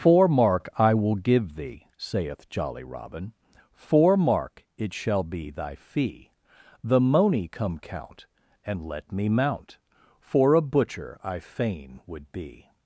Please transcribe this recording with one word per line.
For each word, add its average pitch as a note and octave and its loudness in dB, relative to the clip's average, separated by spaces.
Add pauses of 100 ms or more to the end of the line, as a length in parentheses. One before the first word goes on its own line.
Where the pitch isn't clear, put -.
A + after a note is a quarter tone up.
"Four F3+ 6
mark A#2 2 (120)
I A2 4
will G#2+ 0
give G#2+ 0
thee," D2+ -12 (100)
saith D#2+ -8
jolly B1+ -6
Robin, B1+ -12 (380)
"Four E3+ 2
mark A#2 -2 (100)
it G#2+ -6
shall G2+ -2
be D#2+ -8
thy D2 -10
fee; - -6 (520)
The B2+ 2
mony C3+ 2
come F2+ -4
count, - -14 (400)
and G2+ -6
let D#2 -10
me G#2 -2
mount, B2 -2 (420)
For C#3 4
a E3 6
butcher B2+ -2
I F#2 -4
fain D#2+ -8
would D#2 -12
be." C#2 -12 (180)